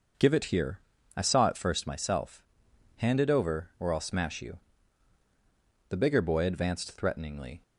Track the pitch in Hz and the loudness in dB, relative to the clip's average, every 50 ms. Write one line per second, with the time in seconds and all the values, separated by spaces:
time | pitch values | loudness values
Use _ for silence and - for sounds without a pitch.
0 | _ _ _ _ - 143 151 147 - - - 87 71 65 98 - _ _ _ _ | _ _ _ _ 4 6 6 4 0 0 0 0 0 -2 -6 -12 _ _ _ _
1 | _ _ _ - 98 - - 131 117 90 - - - 92 82 - - - 71 - | _ _ _ -4 -2 2 4 4 4 4 2 0 -2 -2 -2 -2 -4 -8 -8 -6
2 | - - 98 80 - - - - _ _ _ _ _ _ _ _ _ _ _ - | -2 -2 -2 -2 -2 -8 -16 -20 _ _ _ _ _ _ _ _ _ _ _ -2
3 | 113 117 127 135 143 139 147 135 95 82 80 78 85 - _ _ 90 87 82 78 | 0 0 2 2 4 4 4 2 2 0 -2 -2 -6 -10 _ _ -2 -2 -2 -2
4 | - - - 92 85 78 - - - 117 - - _ _ _ _ _ _ _ _ | -2 -2 -2 -2 -2 -2 -6 -10 -12 -12 -14 -16 _ _ _ _ _ _ _ _
5 | _ _ _ _ _ _ _ _ _ _ _ _ _ _ _ _ _ _ - 90 | _ _ _ _ _ _ _ _ _ _ _ _ _ _ _ _ _ _ -2 0
6 | 127 147 147 123 87 80 80 80 85 92 90 80 87 90 87 - - - - - | 0 2 2 2 2 2 2 2 2 0 0 0 -2 -2 -2 -4 -8 -12 -10 -2
7 | - 95 - - 80 76 73 71 67 62 71 82 _ _ _ | -2 -2 -2 -2 -8 -10 -8 -10 -10 -12 -12 -14 _ _ _